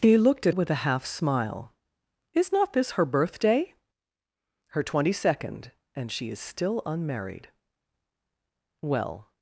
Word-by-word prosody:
He 225 -1 +9
looked 260 -1 +5
at 170 - +4
with 175 0 +1
a 155 - +3
half 130 -1 +1
smile. 120 - -2 0.6
"Is 355 +2 +2
not 395 0 +3
this 255 0 +1
her 175 - +3
birthday?" 215 - +2 0.9
"Her 150 - -2
twenty 150 +3 +1
second, 150 -9 -2 0.2
and 125 -5 -7
she 120 0 -4
is 105 -2 -8
still 190 - -3
unmarried." 140 - -6 1.3
"Well?" 125 -7 -3
155 Hz, 135 wpm, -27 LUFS, -, 1.3 s, He